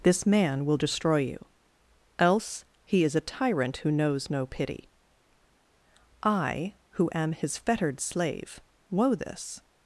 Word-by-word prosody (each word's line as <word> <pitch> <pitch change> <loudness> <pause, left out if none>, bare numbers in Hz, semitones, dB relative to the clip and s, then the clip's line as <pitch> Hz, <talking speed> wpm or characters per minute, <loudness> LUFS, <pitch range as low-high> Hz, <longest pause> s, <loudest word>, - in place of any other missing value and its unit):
This 180 0 +5
man 180 -10 +4
will 150 0 +3
destroy 150 +2 +2
you, 130 -3 -4 0.7
else. 185 +6 +3 0.2
He 190 -5 +3
is 155 0 +1
a 155 - +3
tyrant 180 - -1
who 155 - -1
knows 150 -2 +1
no 135 -3 -1
pity. - - -7 1.3
I, 195 -3 0 0.2
who 175 -3 +1
am 160 -1 -1
his 160 -2 -3
fettered 180 - 0
slave, 180 +4 -3 0.3
woe 225 +6 +3
this. - - -9
165 Hz, 135 wpm, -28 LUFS, 150-200 Hz, 1.3 s, This